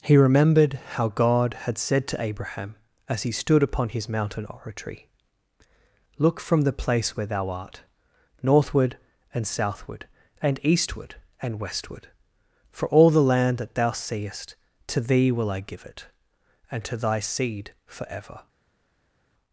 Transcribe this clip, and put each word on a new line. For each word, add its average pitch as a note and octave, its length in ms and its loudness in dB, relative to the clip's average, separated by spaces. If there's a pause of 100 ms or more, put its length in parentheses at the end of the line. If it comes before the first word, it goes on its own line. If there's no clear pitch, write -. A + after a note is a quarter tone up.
He D3 140 6
remembered C#3 600 6 (160)
how A#2 140 -2
God A#2+ 520 2
had A#2 160 -6
said C3+ 300 -2
to - 160 -6
Abraham, G#2+ 540 -8 (320)
as A#2 160 -4
he A#2+ 80 -4
stood D3+ 320 4
upon B2 260 -2
his A2 200 -6
mountain G#2+ 380 -4
oratory, - 640 -14 (1080)
"Look D#3 220 2
from D#3+ 200 2
the C#3 140 0
place - 420 -2
where G#2+ 100 -4
thou G2 220 -4
art, F#2 340 -10 (600)
northward, C3+ 540 4 (380)
and A#2 120 -2
southward, - 600 -6 (340)
and C#3 220 -2
eastward, D3 540 -2 (240)
and A2+ 180 -6
westward; - 520 -10 (600)
for - 200 -6
all D#3+ 200 8
the D3+ 120 4
land B2+ 360 2
that A2 160 -10
thou A#2 160 0
seest, - 640 -10 (320)
to - 140 -2
thee B2+ 320 2
will A#2 180 -2
I F#2+ 100 -4
give F#2+ 240 -14
it, - 220 -18 (640)
and A#2 140 -8
to A#2 120 -6
thy A2 220 0
seed G#2+ 540 -6 (140)
for - 220 -12
ever." - 340 -14 (1120)